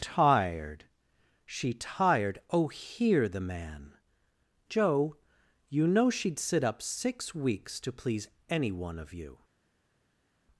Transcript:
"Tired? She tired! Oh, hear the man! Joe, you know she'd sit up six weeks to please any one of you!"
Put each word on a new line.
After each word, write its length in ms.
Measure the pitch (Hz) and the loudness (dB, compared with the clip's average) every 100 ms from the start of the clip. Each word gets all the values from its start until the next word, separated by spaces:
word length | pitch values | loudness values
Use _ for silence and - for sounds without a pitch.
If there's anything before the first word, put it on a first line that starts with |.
"Tired? 840 | - - 147 127 92 82 76 78 - _ _ _ _ _ | -4 4 6 6 4 -4 -8 -12 -20 _ _ _ _ _
She 280 | - - 123 | -16 -6 -4
tired! 680 | 120 - - 190 143 101 95 _ | -4 -10 0 2 4 2 -4 _
Oh, 200 | 175 151 | 0 0
hear 600 | - - - 233 175 107 | -4 -16 0 4 4 4
the 100 | 95 | -2
man! 540 | 92 87 82 73 69 _ _ _ _ _ _ _ _ | -6 -6 -8 -12 -16 _ _ _ _ _ _ _ _
Joe, 480 | 220 202 143 156 - _ _ _ _ _ | 0 2 2 0 -4 _ _ _ _ _
you 160 | 143 | 2
know 240 | 165 202 247 | 4 6 4
she'd 300 | - 196 143 | 2 -4 -4
sit 240 | - 170 | -2 0
up 180 | 120 107 | 0 -2
six 540 | - - 254 - - | -10 -4 -6 -6 -10
weeks 440 | 165 135 98 - - | -2 -2 -2 -6 -10
to 100 | - | -10
please 360 | - 131 107 - _ _ | -6 -4 -4 -6 _ _
any 220 | 165 123 | -2 -2
one 300 | 90 87 82 | -4 -8 -8
of 120 | 78 | -12
you!" 260 | 87 73 62 _ _ _ _ _ _ _ _ _ _ _ | -12 -14 -16 _ _ _ _ _ _ _ _ _ _ _